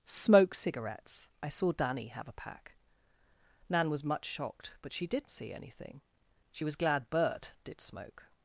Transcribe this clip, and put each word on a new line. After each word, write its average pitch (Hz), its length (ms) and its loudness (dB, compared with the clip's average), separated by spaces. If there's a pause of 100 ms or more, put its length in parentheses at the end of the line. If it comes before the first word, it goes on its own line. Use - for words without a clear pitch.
"Smoke 196 500 8
cigarettes. - 720 -4 (160)
I 151 60 -6
saw 180 220 2
Danny 127 360 -2
have - 200 -10
a - 60 -16
pack." - 420 -16 (920)
Nan 165 200 2
was 143 140 -4
much 147 220 -4
shocked, - 560 -10
but - 100 -14
she - 160 -6
did 269 220 -4
see 107 220 -8
anything. - 480 -16 (500)
She - 140 -8
was 151 120 -2
glad 147 340 0
Bert - 440 0 (100)
did - 180 -12
smoke. - 480 -14 (160)